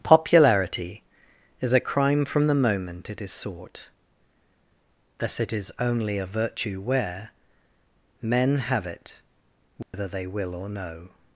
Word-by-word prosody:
Popularity 140 - +5 0.6
is 125 -1 -1
a 130 - +8
Crime 140 +3 +1
from 150 +1 +2
the 145 - +3
Moment 95 -9 -1
it 105 +1 -9
is 100 -2 -3
sought; 90 -3 -7 1.3
thus - - 0
it - - -2
is 105 -3 -3
only 115 -4 -1
a 95 - -3
Virtue 105 -1 -3
where 110 -4 -2 0.9
Men 125 +5 +2
have 130 -6 -1
it 85 - -12 0.6
whether 100 +1 -8
they 95 0 -6
will 95 -1 -5
or 95 +3 -8
no.' 90 -3 -9
105 Hz, 130 wpm, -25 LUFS, 95-130 Hz, 1.3 s, a